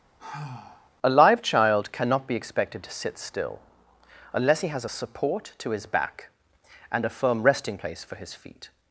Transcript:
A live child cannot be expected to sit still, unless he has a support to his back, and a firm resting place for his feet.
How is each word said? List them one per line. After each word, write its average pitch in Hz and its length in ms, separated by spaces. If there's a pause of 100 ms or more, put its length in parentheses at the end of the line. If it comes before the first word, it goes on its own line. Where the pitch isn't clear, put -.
(1040)
A 127 60
live 165 320
child 107 500
cannot 113 360
be 123 80
expected - 480
to - 80
sit - 260
still, 62 440 (720)
unless 131 280
he 185 60
has 139 180
a 113 40
support - 720
to 123 100
his 101 160
back, - 440 (600)
and 117 140
a 107 40
firm 120 320
resting 120 360
place 82 280
for - 120
his 92 180
feet. - 380 (200)